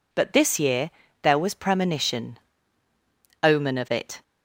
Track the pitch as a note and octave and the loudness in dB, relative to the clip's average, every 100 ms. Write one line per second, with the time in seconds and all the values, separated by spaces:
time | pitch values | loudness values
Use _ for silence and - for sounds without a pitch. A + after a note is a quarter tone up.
0 | _ - - C4+ D4+ - C#3 B2 D#3 _ | _ -4 0 2 2 0 0 -2 -4 _
1 | _ _ D#3 C#3+ F#3 - G3 F#3+ F#3 D3 | _ _ 2 2 0 -4 -2 0 0 -2
2 | - A#2+ A#2+ A#2 _ _ _ _ _ _ | -4 -6 -10 -16 _ _ _ _ _ _
3 | _ _ _ _ D#3+ D3+ C#3+ C3 B2 A#2 | _ _ _ _ 2 2 0 -4 -2 -4
4 | - - _ _ | -6 -18 _ _